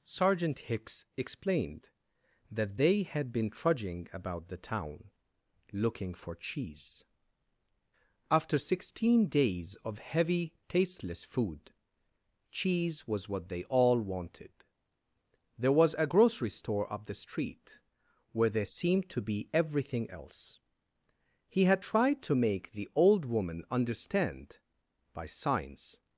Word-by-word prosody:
Sergeant 175 -6 +2
Hicks 115 -2 -5
explained - - -3 0.6
that 105 -1 -3
they 185 +9 +5
had 150 -8 -4
been 110 -3 0
trudging 100 - -1
about 90 -3 -7
the - - -9
town, 75 0 -7 0.6
looking 100 -4 -2
for 85 -1 -10
cheese. 75 -3 -7 1.3
After 160 -1 +4
sixteen 220 - +3
days 100 - +1
of 110 -2 -7
heavy, 170 +2 0
tasteless 180 - -1
food, 95 - -4 0.8
cheese 170 - -1
was 105 -2 -2
what 95 -4 -5
they 90 -1 -5
all 125 -2 +5
wanted. 95 -5 -7 1.1
There 130 +3 +4
was 160 +1 +6
a 160 -1 +2
grocery 195 - +5
store 105 -2 -2
up 105 0 -7
the - - -7
street, - - -5 0.5
where 115 0 +3
there 110 -1 -1
seemed 185 - +1
to - - -3
be 105 -1 -4
everything 145 -7 0
else. - - -8 0.9
He 190 0 +3
had 190 +1 +5
tried 255 +8 +3
to 145 - +2
make 110 -8 +1
the 105 -2 -7
old 185 0 +7
woman 90 -9 -2
understand 120 - -1 0.5
by - - -9
signs. 70 0 -2
125 Hz, 120 wpm, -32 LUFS, -, 1.3 s, old